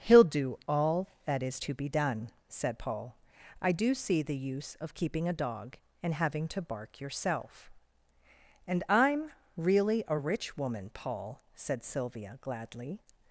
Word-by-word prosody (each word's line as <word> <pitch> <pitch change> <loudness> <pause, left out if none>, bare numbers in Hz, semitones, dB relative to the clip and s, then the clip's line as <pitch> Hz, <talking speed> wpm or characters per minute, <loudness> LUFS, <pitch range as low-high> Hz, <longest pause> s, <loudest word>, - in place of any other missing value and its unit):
"He'll 235 0 +13
do 140 - -1
all 155 +6 +2 0.2
that 135 -3 0
is 130 0 -3
to 140 +2 -3
be 140 +2 -4
done," 135 -7 0 0.2
said - - -3
Paul. - - -6 0.5
"I 185 -1 +5
do 230 +10 +3
see 200 -11 +2
the 145 -1 -3
use 135 +1 -6
of 160 0 -8
keeping 165 0 -2
a 175 - +1
dog 120 -5 -5 0.3
and 170 -1 0
having 155 0 0
to 195 - -4
bark 115 - -9
yourself." 140 -1 -3 1.0
"And 180 0 0
I'm 290 +7 +6 0.3
really 200 +6 +4
a 155 -1 +1
rich 165 +10 -2
woman, 115 -8 -4
Paul," - - -7
said 130 -5 -4
Sylvia, 120 -4 -6
gladly. 125 - -8
150 Hz, 155 wpm, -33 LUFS, 130-180 Hz, 1.0 s, He'll